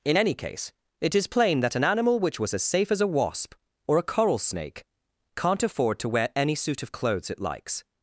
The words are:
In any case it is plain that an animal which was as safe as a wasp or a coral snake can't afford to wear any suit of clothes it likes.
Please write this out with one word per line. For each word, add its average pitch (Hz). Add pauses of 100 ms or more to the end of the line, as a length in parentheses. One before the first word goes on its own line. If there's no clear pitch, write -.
In 151
any 190
case - (280)
it 160
is 196
plain 190
that 123
an 123
animal 233
which 175
was 104
as 95
safe 196
as 202
a 208
wasp 135 (320)
or 151
a 170
coral 190
snake 82 (540)
can't 185
afford 120
to 120
wear 113
any 143
suit 147
of 123
clothes 107
it -
likes. 76 (180)